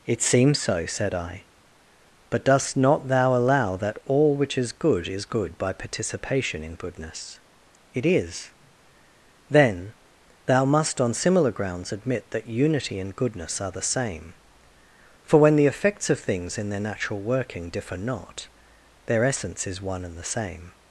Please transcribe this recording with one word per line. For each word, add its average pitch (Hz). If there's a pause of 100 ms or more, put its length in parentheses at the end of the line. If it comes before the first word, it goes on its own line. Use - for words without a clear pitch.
'It -
seems 135
so,' 87
said 98
I. 87 (840)
'But 117
dost 135
not 135
thou 127
allow 123
that 104
all 143
which 139
is 123
good 95
is 95
good 90
by 95
participation -
in 80
goodness?' - (540)
'It 123
is.' 117 (1000)
'Then, 107 (540)
thou 131
must 151
on 120
similar 175
grounds 90
admit 113
that 110
unity 123
and 95
goodness 104
are 95
the 92
same; 85 (880)
for -
when 151
the 147
effects -
of 143
things 87
in 101
their 101
natural 104
working 104
differ 92
not, 101 (560)
their 113
essence 104
is 92
one 92
and 85
the 85
same.' 85 (180)